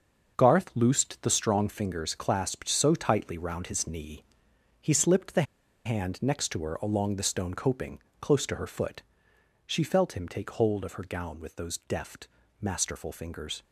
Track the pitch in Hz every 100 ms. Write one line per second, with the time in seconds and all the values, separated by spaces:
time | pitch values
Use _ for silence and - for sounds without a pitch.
0 | _ _ _ - 127 170 - 117 117 139
1 | - - - - - 104 104 - 101 87
2 | 78 - - 101 92 - - - 143 165
3 | - 107 - 85 87 85 90 95 - 82
4 | 76 76 _ _ _ _ _ _ - 147
5 | - 190 - - 147 _ _ _ - 110
6 | 92 92 123 147 - 98 78 82 104 104
7 | 101 98 95 - 90 - 135 127 71 -
8 | _ _ - 143 - - - - 95 -
9 | _ _ _ _ _ _ - - 151 190
10 | 180 98 87 - 98 - 113 104 92 -
11 | 92 90 85 76 78 - 85 - _ 90
12 | 78 - - _ _ _ 101 85 - -
13 | 82 - 85 78 76 - _